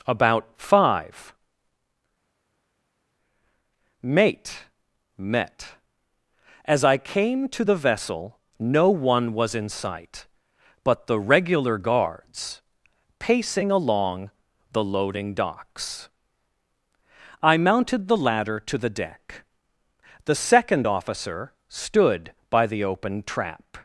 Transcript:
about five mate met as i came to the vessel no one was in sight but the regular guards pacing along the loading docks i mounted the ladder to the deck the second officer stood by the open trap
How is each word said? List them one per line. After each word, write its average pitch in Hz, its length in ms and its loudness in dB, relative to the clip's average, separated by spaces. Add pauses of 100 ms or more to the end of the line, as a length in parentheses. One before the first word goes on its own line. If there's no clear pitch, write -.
about 113 480 2
five 123 760 2 (2750)
mate 147 640 0 (520)
met 104 580 -6 (920)
as 147 180 2
i 139 140 6
came 247 520 -2
to 233 160 -4
the 202 140 2
vessel 110 640 -4 (220)
no 147 300 4
one 123 440 2
was 113 200 -2
in 104 160 -4
sight - 560 -12 (580)
but - 220 0
the 113 140 0
regular 139 580 2
guards 98 840 -4 (580)
pacing 208 500 0
along 101 600 0 (420)
the 110 120 0
loading 98 500 -4
docks - 720 -8 (1300)
i 160 160 4
mounted 202 500 0
the 226 80 2
ladder 110 440 -2
to - 180 -6
the 117 120 -4
deck - 540 -10 (800)
the 151 120 0
second 190 520 2
officer 101 680 -6 (140)
stood 110 640 0 (180)
by 117 160 4
the 104 180 -4
open 98 380 -4
trap 90 420 -8 (200)